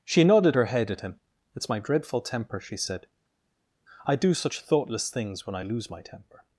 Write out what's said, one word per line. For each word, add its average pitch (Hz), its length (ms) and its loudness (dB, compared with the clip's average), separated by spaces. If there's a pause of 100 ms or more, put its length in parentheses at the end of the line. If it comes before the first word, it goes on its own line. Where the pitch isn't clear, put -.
She - 200 4
nodded 185 320 6
her 123 140 4
head 113 240 -2
at 95 100 -6
him. 98 200 -10 (360)
"It's - 140 -10
my 110 100 -2
dreadful 131 420 -2
temper," 110 380 -6
she - 180 -12
said. - 300 -8 (1000)
"I 143 100 2
do 185 160 2
such - 300 -4
thoughtless 127 480 -2
things 104 360 -8
when 101 80 -8
I 95 80 -6
lose 104 300 -6
my 87 100 -12
temper." - 440 -20 (140)